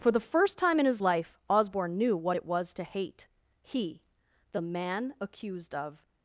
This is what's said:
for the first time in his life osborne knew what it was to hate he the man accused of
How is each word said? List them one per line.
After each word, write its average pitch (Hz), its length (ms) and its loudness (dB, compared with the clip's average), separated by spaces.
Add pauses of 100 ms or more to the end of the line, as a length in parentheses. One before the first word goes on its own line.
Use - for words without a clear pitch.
for 240 100 4
the 220 80 2
first 349 380 2
time 339 220 4
in 277 80 4
his 226 160 0
life 180 360 0 (120)
osborne 190 480 2
knew 226 180 2
what 175 220 -2
it - 100 -4
was 175 300 -2
to 180 80 -8
hate - 460 -8 (340)
he 208 400 -4 (380)
the - 180 -6
man 180 640 -4
accused 190 520 -10
of 147 320 -8 (180)